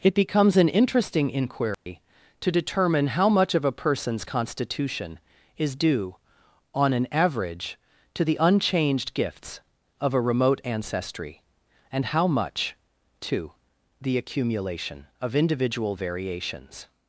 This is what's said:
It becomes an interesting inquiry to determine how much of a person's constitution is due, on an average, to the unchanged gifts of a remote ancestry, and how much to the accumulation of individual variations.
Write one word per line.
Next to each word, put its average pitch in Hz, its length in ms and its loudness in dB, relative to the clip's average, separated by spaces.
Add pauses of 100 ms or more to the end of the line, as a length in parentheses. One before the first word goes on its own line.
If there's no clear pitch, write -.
It - 140 4
becomes 202 420 4
an 170 120 6
interesting 208 600 2
inquiry 110 720 -4 (380)
to 185 120 0
determine 170 560 2
how 165 220 2
much 196 240 4
of 151 100 2
a 139 80 2
person's 123 540 -2
constitution 117 960 -6 (380)
is 143 180 -2
due, 127 400 0 (580)
on 139 200 2
an 123 180 2
average, 123 680 -2 (360)
to 165 100 -2
the 156 160 2
unchanged 165 760 2
gifts - 460 -6 (400)
of 135 140 -2
a 127 80 2
remote 123 420 2
ancestry, 98 760 -6 (500)
and 135 140 -2
how 165 220 0
much 117 480 -2 (440)
to 85 320 -4 (480)
the 131 160 -2
accumulation 98 920 -4 (140)
of 123 160 -4
individual 127 600 0
variations. 87 920 -8 (220)